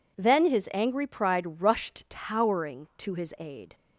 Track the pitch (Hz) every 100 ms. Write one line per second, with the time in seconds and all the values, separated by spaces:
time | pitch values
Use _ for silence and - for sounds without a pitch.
0 | _ - 202 285 339 240 - 196 233 262
1 | 285 - 196 180 175 160 196 226 - -
2 | - - - 220 226 185 151 131 151 -
3 | - 175 165 - 160 135 87 - _